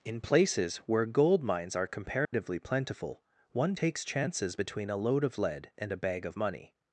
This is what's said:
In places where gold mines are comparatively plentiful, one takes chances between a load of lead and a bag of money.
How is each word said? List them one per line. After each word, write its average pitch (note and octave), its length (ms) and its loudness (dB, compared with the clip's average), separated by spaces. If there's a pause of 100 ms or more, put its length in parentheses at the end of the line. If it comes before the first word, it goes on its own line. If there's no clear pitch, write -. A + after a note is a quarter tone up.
In A2+ 160 -6
places A#2 580 4 (100)
where A2+ 180 4
gold D3+ 380 4
mines F#2 320 -2
are F#2 100 2
comparatively A2 720 -2
plentiful, - 640 -4 (300)
one E3 240 0
takes E3 320 -2
chances C3 500 -2
between G2+ 380 -4
a G#2 60 0
load B2+ 280 2
of B2+ 140 -4
lead D#2 400 -2
and G#2+ 120 -6
a G2 60 -2
bag F#2 300 -2
of E2+ 120 -6
money. G2 380 -4 (180)